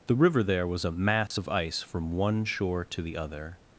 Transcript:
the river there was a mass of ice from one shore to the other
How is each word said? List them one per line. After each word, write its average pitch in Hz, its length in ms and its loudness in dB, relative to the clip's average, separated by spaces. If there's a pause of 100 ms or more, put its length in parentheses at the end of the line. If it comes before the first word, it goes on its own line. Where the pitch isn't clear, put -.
the 120 80 4
river 151 260 6
there 95 240 2
was 87 180 -2
a 85 80 0
mass 104 460 0
of 98 120 -4
ice 82 340 -2
from 82 300 -4
one 107 340 0
shore 90 400 -2
to - 160 -8
the 82 160 -6
other 78 420 -8 (180)